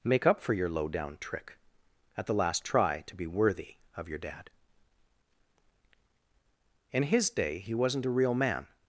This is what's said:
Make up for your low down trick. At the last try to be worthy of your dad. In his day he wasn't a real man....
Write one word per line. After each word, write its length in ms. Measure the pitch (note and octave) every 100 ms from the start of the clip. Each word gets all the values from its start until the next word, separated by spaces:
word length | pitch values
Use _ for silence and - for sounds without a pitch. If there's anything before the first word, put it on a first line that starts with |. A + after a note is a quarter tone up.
Make 220 | A#2 B2+
up 160 | E3+ G3+
for 120 | -
your 160 | G#2 F2+
low 180 | E2 D#2
down 300 | D#2+ D2 C#2+
trick. 380 | - D#2+ - - _ _ _ _ _ -
At 80 |
the 80 | G#2+
last 300 | G#2 F2 -
try 400 | - C3 F2+ D2+ -
to 80 |
be 120 | F2 E2
worthy 480 | F2+ A2 F2+ - - _ -
of 120 | E2
your 100 | D2+
dad. 320 | D#2+ D#2 - _ _ _ _ _ _ _ _ _ _ _ _ _ _ _ _ _ _ _ _ _ _ _ _
In 120 | B2+
his 260 | C#3+ A#3 G3+
day 300 | - D#2+ E2
he 140 | G2+
wasn't 320 | A2+ B2+ C3+ B2+
a 40 |
real 240 | B2 C3
man.... 340 | B2 C3+ C2+ - _